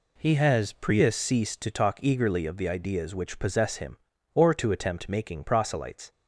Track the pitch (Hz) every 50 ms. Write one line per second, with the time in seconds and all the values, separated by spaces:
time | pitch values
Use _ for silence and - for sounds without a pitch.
0 | _ _ _ - - 156 160 139 147 147 131 113 104 - - _ - - 110 107
1 | 175 117 - - - - 127 120 107 - - _ - 110 - - 110 101 - -
2 | - 139 135 123 120 107 90 90 82 78 87 98 92 85 90 90 85 98 98 90
3 | 80 78 85 92 90 - - - - 101 - 113 110 - - - - 65 - _
4 | _ _ _ _ _ _ _ 143 165 170 151 - - 110 92 - - 95 87 87
5 | - - 95 110 107 - 85 78 - - 123 110 107 - - 80 65 62 - -
6 | - - _ _ _